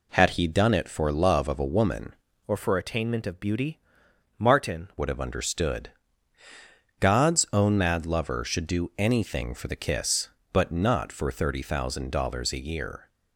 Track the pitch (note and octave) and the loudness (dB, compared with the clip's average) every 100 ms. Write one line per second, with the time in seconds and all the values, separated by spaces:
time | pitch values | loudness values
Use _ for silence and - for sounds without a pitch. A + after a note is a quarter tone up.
0 | _ - F2+ - E2+ E2+ A2 F#2+ - - | _ 4 4 4 0 4 4 4 0 -2
1 | D2+ D2+ F#2 D#2 C#2 C#2 C#2 F2+ A2 - | 0 2 4 4 0 -4 -2 2 0 -2
2 | - _ _ _ - G2+ - F#2 - A2+ | -10 _ _ _ -6 -4 -2 -2 -2 -4
3 | A2+ A#2 G#2 F2+ G2+ A2 C#3+ - _ _ | -2 -4 -6 -6 -4 -2 -4 -8 _ _
4 | _ _ _ _ A2 C#3 - E2 F2+ - | _ _ _ _ 4 4 2 -8 -10 -6
5 | C#2 C2 C2 B1+ - - D#2 A#1+ - _ | -4 -2 -4 -4 -6 -2 0 -2 -8 _
6 | _ _ _ _ - - - _ _ _ | _ _ _ _ -20 -20 -20 _ _ _
7 | G2 A2 D3+ E3+ - G#2 G#2 G#2 F2 E2+ | 4 6 4 2 2 4 4 4 2 0
8 | D#2+ E2 D#2 A#1+ - - D#2+ F2 E2+ - | 0 -2 -2 -4 -4 -4 -2 -2 -2 0
9 | G#2 B2 F#2+ C#2 A#1+ B1 B1 - - B1+ | 2 2 0 -4 -6 -8 -8 -6 -2 -2
10 | - - - _ _ F#2+ - E2+ G#2 G2+ | 0 -2 -4 _ _ 0 2 0 2 2
11 | A1 - C#2+ - D2+ C2+ - D2 C2 C#2+ | -2 -4 -4 0 -2 -2 -4 -4 -4 -6
12 | C2 D2 B1 B1 A#1+ C2 C#2 D#2+ G#1+ G1+ | -4 -2 -2 -4 -6 -6 -6 -6 -8 -12
13 | - _ _ | -18 _ _